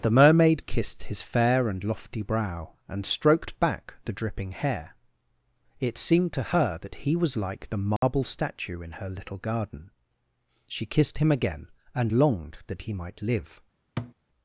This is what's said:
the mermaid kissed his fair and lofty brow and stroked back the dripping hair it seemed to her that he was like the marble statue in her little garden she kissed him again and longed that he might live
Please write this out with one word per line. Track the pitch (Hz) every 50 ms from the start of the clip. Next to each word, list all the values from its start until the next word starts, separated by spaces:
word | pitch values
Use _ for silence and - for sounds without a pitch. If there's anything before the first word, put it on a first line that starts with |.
the | - 113
mermaid | 113 127 143 151 160 165 165 160 160 156 -
kissed | - - 120 104 - - - -
his | - 101 -
fair | - - - 120 117 120 127 131 127 110
and | 95 92 95
lofty | 104 110 - - - - 113 101
brow | - 113 113 110 98 87 85 80 - _ _ _
and | - 87 98 98
stroked | - - - - 151 156 165 - - - _
back | 175 156 110 - _ - - - -
the | - 98
dripping | - 113 107 - - 98 92
hair | 92 - - 143 120 85 76 80 - _ _ _ _ _ _ _ _ _ _ _ _ _ _ _ _ -
it | 131 120 -
seemed | - - - 170 175 180 165 -
to | 139
her | 110 - - 175 143 101 85 85
that | - - - - -
he | 143 160
was | 175 170 147 -
like | 113 101 92 98 - - -
the | 113
marble | 101 98 104 107 107 - 127 - 139 127
statue | - - - 156 139 - - - - 87 85
in | 85 82 82
her | - 98 95
little | 92 92 - - 98
garden | 92 - 110 113 113 107 - - 71 85 98 _ _ _ _ _ _ _ _ _ _ _ _ _ _ _
she | _ - - 113
kissed | - - 151 151 - - -
him | 151 156
again | 147 123 - 95 78 76 76 - - _ _ - _
and | 127 120 110
longed | 107 123 143 151 117 87 76 78 - - -
that | - 98 - -
he | 110 104
might | 92 85 87 - -
live | 101 110 123 101 76 - - - _ _ _ _ _ _ _ - 120 120 _ _ _ _ _ _